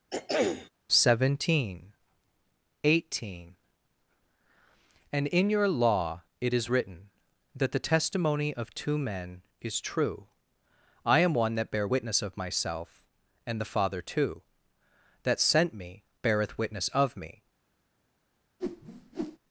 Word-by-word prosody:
Seventeen, 125 - +4 0.9
eighteen 110 - 0 1.6
And 145 0 0
in 180 +5 +3
your 205 -1 +3
Law 105 - +1 0.2
it 125 0 -1
is 120 0 0
written 100 -6 -2 0.5
that 135 -1 0
the 135 - 0
testimony 155 +1 +1
of 115 -1 -8
two 150 0 -2
men 90 -10 -6 0.2
is - - -3
true: - - -3 0.8
I 150 - +6
am 175 -1 +5
one 115 -2 +1
that 110 - -3
bear 105 -2 -1
witness 115 -3 +1
of 100 -3 -7
Myself 85 -2 -4 0.4
and 115 -1 -4
the 110 - -3
Father 95 -4 -1
too - - -2 0.8
That - - +1
sent 165 +3 +5
Me 95 -1 -14 0.2
beareth 105 -3 0
witness 105 -5 -2
of 140 -2 +1
Me. - - -14
115 Hz, 110 wpm, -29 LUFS, 100-150 Hz, 1.6 s, I